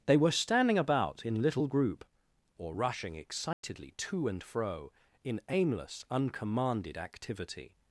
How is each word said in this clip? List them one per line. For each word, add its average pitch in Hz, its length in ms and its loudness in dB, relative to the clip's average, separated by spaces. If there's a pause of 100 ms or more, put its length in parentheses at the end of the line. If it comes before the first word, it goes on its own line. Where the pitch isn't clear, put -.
They 143 120 8
were 156 140 6
standing 233 460 4
about 139 480 2
in 113 160 2
little 151 260 2
group 135 380 2 (520)
or 82 180 -6
rushing 101 420 -4
excitedly 80 800 -8
to 170 320 -2
and 92 140 -4
fro 92 520 -6 (320)
in 117 240 -4
aimless, 139 640 0
uncommanded 117 880 -2
activity. 87 800 -10 (140)